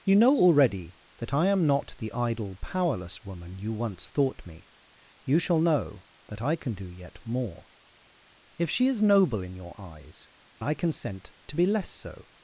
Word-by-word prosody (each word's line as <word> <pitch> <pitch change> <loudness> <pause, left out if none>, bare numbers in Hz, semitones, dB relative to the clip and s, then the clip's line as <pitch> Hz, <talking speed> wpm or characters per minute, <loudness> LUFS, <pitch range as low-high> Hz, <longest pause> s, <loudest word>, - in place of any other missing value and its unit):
You 195 -1 +4
know 240 +7 +6
already 130 - +3 0.2
that 115 +3 -7
I 155 +6 +3
am 195 -5 +2
not 140 -1 0
the 110 -2 -7
idle 115 -5 -3
powerless 115 - -1
woman 90 -2 -11
you 105 +3 -5
once 110 -4 -3
thought 135 -2 -1
me; 80 -2 -16 0.5
you 140 +4 +2
shall 170 -1 +2
know 150 - -1 0.2
that 105 0 -10
I 145 +7 0
can 130 -7 -5
do 95 -2 -10
yet 90 0 -14
more. 115 -6 -5 0.9
If 170 -1 -1
she 255 +9 +4
is 260 -5 +1
noble 195 - +4
in 90 0 -10
your 90 -2 -12
eyes, 80 -6 -6 0.4
I 150 - 0
consent 145 - 0 0.2
to 150 - -9
be 175 - +3
less 205 0 +1
so?' - - +1
120 Hz, 180 wpm, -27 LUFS, -, 0.9 s, know